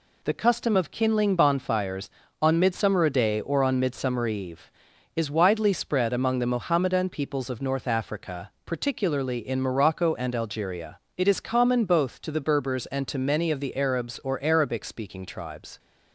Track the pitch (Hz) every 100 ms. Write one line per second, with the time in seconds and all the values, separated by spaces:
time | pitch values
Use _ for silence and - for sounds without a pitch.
0 | _ _ - 156 233 233 233 202 170 -
1 | 220 214 208 175 147 139 - 110 98 95
2 | - _ _ _ 156 165 185 - 196 190
3 | 160 131 110 107 - 139 131 131 127 -
4 | 135 123 117 107 90 82 - _ _ _
5 | _ - 147 151 180 214 214 190 - 139
6 | 117 123 131 127 123 123 - 170 185 185
7 | 185 - 139 139 127 117 135 131 127 113
8 | - 104 - 87 98 _ - 160 285 -
9 | 185 143 131 123 117 131 131 131 147 -
10 | 170 151 127 120 113 113 98 90 80 -
11 | _ - 185 190 - 240 247 247 185 170
12 | 131 - - 147 143 147 131 127 - 139
13 | 135 131 131 151 170 143 135 - 139 127
14 | 120 - 131 131 151 160 135 117 - -
15 | 104 92 92 - 82 78 - - _ _
16 | _